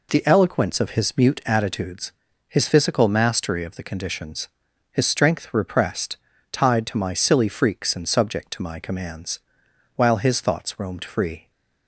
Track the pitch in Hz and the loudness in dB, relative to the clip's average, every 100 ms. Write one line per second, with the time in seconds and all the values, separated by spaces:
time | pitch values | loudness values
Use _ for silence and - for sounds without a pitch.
0 | _ 151 - 185 180 - 95 - 110 - | _ 0 6 6 6 2 0 0 0 0
1 | 107 - 127 151 - 110 104 - 92 90 | 0 4 4 4 0 0 0 -4 -8 -8
2 | - _ _ _ _ 147 - 151 160 - | -14 _ _ _ _ -2 2 2 0 0
3 | 110 107 117 110 - 87 85 - - 95 | 2 2 0 0 -4 -4 -6 -10 -10 -8
4 | 92 - 78 80 - _ _ _ _ - | -6 -8 -10 -12 -14 _ _ _ _ -4
5 | - - 151 165 - 113 92 - 90 - | -2 2 2 0 -2 -4 0 0 0 -4
6 | - - _ _ _ - 131 117 110 113 | -10 -12 _ _ _ 2 2 4 0 -4
7 | 95 87 - 143 107 - 117 87 - - | -2 -2 2 4 2 2 -2 0 -6 -6
8 | 85 - 104 87 - - 87 80 - 92 | -2 0 0 -4 -8 -10 -8 -8 -8 -8
9 | 87 80 87 - _ _ _ _ _ - | -8 -10 -10 -12 _ _ _ _ _ 2
10 | 120 110 131 123 - 85 - - 95 90 | 4 4 2 2 -2 -2 -6 -8 -8 -8
11 | - - 87 82 _ _ _ _ | -6 -4 -4 -6 _ _ _ _